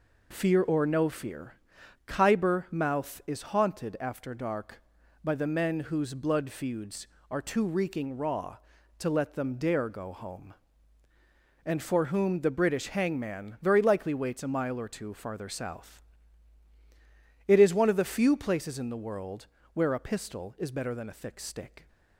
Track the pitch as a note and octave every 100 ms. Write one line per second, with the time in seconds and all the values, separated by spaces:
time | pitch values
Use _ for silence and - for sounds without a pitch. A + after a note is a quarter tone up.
0 | _ _ _ - F#3+ F#3 F3+ D#3+ D3+ D#3+
1 | D#3+ - A#2 D2+ G2 - _ - - -
2 | - - G3 G#3 F3+ F3+ - E3 D3+ C#3+
3 | - - - C#3+ - G3+ G#3 - A#2 F#2+
4 | B2+ A#2+ C3 A#2+ A#2+ G#2+ - - _ _
5 | _ _ D#3 C#3+ D3 D#3+ E3 D#3+ C#3+ D#3
6 | C#3 C3+ D3+ D3+ C3+ - C3 A#2 G2+ -
7 | - _ _ C#3 - A3+ G3+ E3+ F#3+ F3
8 | C#3 B2+ D3+ A#2+ F#2 - _ _ _ _
9 | F3 D3+ C#3+ - C3+ B2 D#3+ E3 A#2 G2+
10 | F#2 F2+ G2+ F#2 G2 - _ _ _ _
11 | _ _ _ _ _ _ D#3+ D#3+ - F3+
12 | D3+ G3 F#3+ F3+ D3+ C#3 F3 C#3 - G3
13 | F3+ D3 A2+ G2 G2+ A#2+ F3 G#3 G#3+ G3
14 | E3 C#3+ B2+ B2 C#3 C3 B2+ B2 A2 -
15 | G#2+ G2+ A2+ G#2+ G2 - G#2+ E2+ - -
16 | - - - - - - _ - - -
17 | - - _ _ - G3 G3 F3+ A3+ G3
18 | F#3 - B3 C#4+ - E3+ D#3 C3+ A#2+ A#2
19 | A2 G2+ F#2+ G2+ - _ _ - D#3+ B2+
20 | - G#3 - G#2 F#2 - D3+ C3 B2 A#2+
21 | A2 - A#2+ - - - F2+ - - _
22 | _